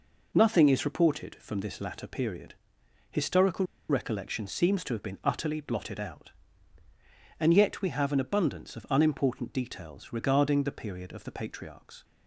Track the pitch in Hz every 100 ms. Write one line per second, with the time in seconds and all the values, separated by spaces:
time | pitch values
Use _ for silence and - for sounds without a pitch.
0 | _ _ _ 175 220 185 147 131 - -
1 | 165 - - - - 104 98 - 98 -
2 | 123 - 120 90 - - _ _ _ _
3 | _ - - 185 190 175 190 _ - 131
4 | - 104 95 - 101 - 180 196 - 113
5 | 98 95 147 - 160 156 147 110 - 104
6 | 101 73 - - _ _ - - - _
7 | _ - - - 160 170 190 - 185 139
8 | 143 139 127 208 165 90 - - - 135
9 | 156 143 135 - 120 - 120 - 80 69
10 | - 117 139 135 143 143 139 - 107 90
11 | 90 104 - - 110 - 82 73 - -
12 | _ _